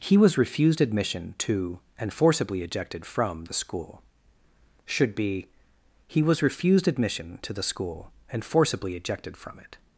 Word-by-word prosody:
"He 195 - +6
was 205 -4 +8
refused 155 +6 +3
admission 100 - -1
to 90 -5 -2 0.2
and 110 -4 -4
forcibly 150 - +3
ejected 85 - -7
from 80 -1 -3
the 85 - -13
school" - - -4 0.8
should 105 - +1
be 100 -4 -3 0.6
"He 155 - +2
was 165 0 +3
refused 180 +6 +4
admission 105 - -1
to - - -7
the - - -7
school - - -3 0.2
and 115 -1 -5
forcibly 140 - +2
ejected 90 - -7
from - - -16
it." - - -20
110 Hz, 150 wpm, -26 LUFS, -, 0.8 s, was